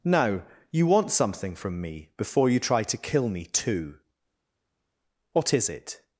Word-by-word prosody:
Now, 155 - +2 0.3
you 165 +1 +3
want 205 +3 +4
something 95 -2 0
from 90 -1 -7
me 80 -2 -11
before 130 +5 +2
you 125 0 +3
try 125 -3 +2
to 105 - -2
kill 135 -6 0
me, 90 -4 -7
too. 85 - -2 1.3
What - - +2
is - - +3
it?" - - -11
105 Hz, 155 wpm, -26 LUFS, 90-140 Hz, 1.3 s, want